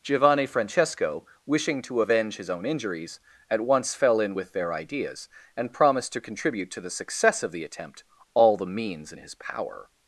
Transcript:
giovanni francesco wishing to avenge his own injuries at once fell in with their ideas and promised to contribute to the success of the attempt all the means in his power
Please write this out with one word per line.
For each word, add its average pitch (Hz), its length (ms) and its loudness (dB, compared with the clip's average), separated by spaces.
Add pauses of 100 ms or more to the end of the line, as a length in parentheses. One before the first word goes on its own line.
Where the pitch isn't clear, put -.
giovanni 139 440 4
francesco 104 800 0 (180)
wishing 147 380 0
to 120 180 0
avenge 110 380 2
his 90 120 -10
own 90 160 -4
injuries 95 540 -6 (320)
at 110 120 2
once 131 320 2
fell 113 260 4
in 101 160 0
with 95 180 -6
their 87 220 -2
ideas 80 560 -8 (260)
and 120 160 -6
promised 135 400 4
to 123 80 -6
contribute 107 520 -4
to 104 100 -10
the 90 80 -10
success - 520 0
of 92 100 -4
the 82 120 -8
attempt - 400 -14 (300)
all 110 240 8
the 95 80 -4
means 92 480 -8
in - 60 -16
his 71 180 -18
power 50 540 -10 (180)